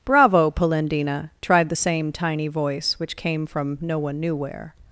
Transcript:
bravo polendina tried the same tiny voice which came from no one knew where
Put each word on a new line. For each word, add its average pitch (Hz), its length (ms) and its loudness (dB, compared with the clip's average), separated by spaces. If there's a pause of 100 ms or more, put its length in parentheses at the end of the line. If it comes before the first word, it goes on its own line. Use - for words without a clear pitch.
bravo 208 460 6
polendina 151 800 0 (120)
tried 170 280 4
the 165 60 -2
same 160 380 -2
tiny 151 360 -2
voice 147 500 -2
which 165 180 -8
came 156 300 -2
from 143 340 -4
no 165 180 -4
one 147 220 -4
knew 165 160 -2
where 143 380 -8 (180)